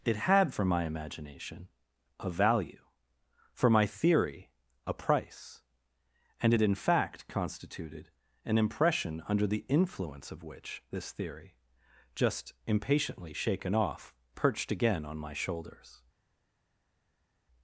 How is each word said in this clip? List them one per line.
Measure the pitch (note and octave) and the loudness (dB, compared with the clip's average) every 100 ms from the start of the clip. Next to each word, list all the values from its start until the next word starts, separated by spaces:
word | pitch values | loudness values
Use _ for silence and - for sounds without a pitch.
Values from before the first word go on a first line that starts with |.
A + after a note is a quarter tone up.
It | - | 0
had | G#2+ - G3 F3 | 0 4 4 4
for | A2+ | 2
my | F#2+ F2 | 2 2
imagination | E2 D#2 D#2 - D2 C#2 - - F2+ _ _ _ _ - | 0 -4 -8 -10 -12 -12 -12 -12 -16 _ _ _ _ -6
a | G2 | -6
value, | E2+ G#2 A#2 E2+ - _ _ _ _ _ _ _ | 4 4 4 0 -10 _ _ _ _ _ _ _
for | - B2 | 2 6
my | A2 | 6
theory | G#2 - E3+ D#3 D#2+ D2+ - _ _ _ - | 4 2 4 4 2 -4 -20 _ _ _ -6
a | |
price, | - - C#3+ - - - - _ _ _ _ _ _ _ _ | -4 2 2 0 -16 -20 -20 _ _ _ _ _ _ _ _
and | A#2 | 4
it | A#2 | 4
in | G#2 | 4
fact | G2 - E3+ F2+ - - | 2 2 2 2 -8 -6
constituted | G#2 F#2 - E2+ - E2 D#2+ D#2+ _ _ _ | -4 -4 -6 -12 -10 -10 -10 -16 _ _ _
an | B2 A2 | 0 2
impression | G#2+ - E3 D#3+ E2 D#2+ - | 2 2 2 2 -4 -6 -2
under | G#2 G2+ | 0 2
the | G#2+ - | 0 0
influence | D3 F3+ - E2 C#2 - | 2 2 -2 -8 -8 -12
of | D#2 | -12
which | D#2+ C2+ - - _ | -12 -14 -14 -14 _
this | G2 - | -8 -8
theory, | - F2 D2+ - _ _ _ _ - _ | -8 -8 -8 -16 _ _ _ _ -20 _
just | - A#2+ - - _ - | 0 0 0 -14 _ -2
impatiently | G#2+ - D3 - - E2+ | -2 2 0 0 -8 -10
shaken | D2 - G2 F#2+ | -4 -2 -2 0
off, | G#2+ F#2 - - _ _ | 0 0 -4 -16 _ _
perched | - C#3+ G#2+ - | -2 0 0 -6
again | F#2+ A#2 F2 | 0 2 0
on | D2+ D#2 | -4 -8
my | D2+ | -8
shoulders. | D2+ - E2+ E2 - - - _ _ _ _ _ _ _ _ _ _ _ _ _ _ _ _ | -6 -6 -6 -8 -16 -20 -20 _ _ _ _ _ _ _ _ _ _ _ _ _ _ _ _